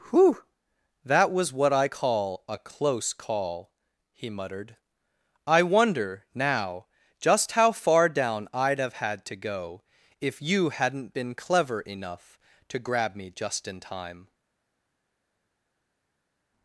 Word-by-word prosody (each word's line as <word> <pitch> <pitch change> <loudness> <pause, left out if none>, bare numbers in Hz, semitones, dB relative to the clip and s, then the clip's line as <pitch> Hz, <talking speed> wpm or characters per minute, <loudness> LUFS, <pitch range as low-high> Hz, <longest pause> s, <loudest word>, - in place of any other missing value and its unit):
"Whew! 360 0 +6 0.6
that 195 0 +5
was 185 -6 0
what 140 +2 +3
I 135 0 +4
call 100 -8 -2
a 105 - -7
close 135 +1 -2
call!" 85 0 -6 0.4
he 120 - -11
muttered. 100 +2 -11 0.7
"I 165 +3 +7
wonder, 175 - +2
now, 115 -10 -2 0.3
just 215 0 +4
how 230 0 +6
far 165 -4 +5
down 115 - -2
I'd 135 +2 +1
have 130 -3 -3
had 105 -2 -5
to - - -9
go, 95 -4 -9 0.4
if 135 -1 -4
you 175 +2 +2
hadn't 130 -3 -3
been 125 -2 -6
clever 175 -6 0
enough 95 -3 -13 0.3
to 130 - -5
grab 120 -4 -2
me 95 -2 -13
just - - -5
in 95 -2 -11
time?" 90 0 -12
125 Hz, 125 wpm, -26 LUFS, 100-155 Hz, 0.7 s, I